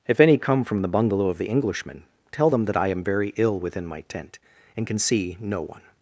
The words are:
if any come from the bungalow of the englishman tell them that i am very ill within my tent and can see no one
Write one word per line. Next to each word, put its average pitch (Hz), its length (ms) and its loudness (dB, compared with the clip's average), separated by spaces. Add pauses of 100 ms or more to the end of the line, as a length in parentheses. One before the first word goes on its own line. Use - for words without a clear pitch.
if 123 120 2
any 156 200 8
come 135 240 0
from 107 180 -2
the 92 60 -2
bungalow 101 420 2
of 85 80 -4
the 95 100 -4
englishman 101 580 -4 (260)
tell 151 180 2
them 120 200 4
that 98 100 -2
i 90 100 2
am 92 160 -2
very 101 320 -2
ill 107 240 0
within 87 260 -6
my 80 180 -10
tent - 360 -12 (380)
and 110 100 -4
can 110 140 -4
see 90 400 0
no 101 220 -4
one - 200 -12 (200)